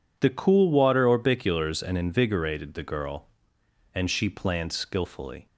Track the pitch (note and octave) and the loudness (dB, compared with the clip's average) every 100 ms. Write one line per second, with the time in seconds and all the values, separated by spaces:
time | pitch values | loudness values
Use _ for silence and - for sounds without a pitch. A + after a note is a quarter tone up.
0 | _ _ C3+ C3 - G3 F#3+ C#3+ C3+ C3 | _ _ 0 2 4 4 6 4 4 4
1 | B2 A#2+ B2 B2+ G2 E2 D#2 D#2+ E2 F2+ | 4 4 2 0 0 0 -2 -4 -4 -2
2 | F2 G#2 B2 G2 D#2+ D2+ D2+ E2+ - D2+ | 0 0 0 0 -2 -6 -8 -12 -8 -6
3 | C#2+ C#2+ _ _ _ _ _ _ _ F#2 | -6 -10 _ _ _ _ _ _ _ -4
4 | F2+ - G#2 - G2 F2 E2 - - F#2+ | -4 -2 -4 -4 -4 -4 -6 -8 -6 -6
5 | E2+ - C2+ C#2 _ | -6 -8 -12 -14 _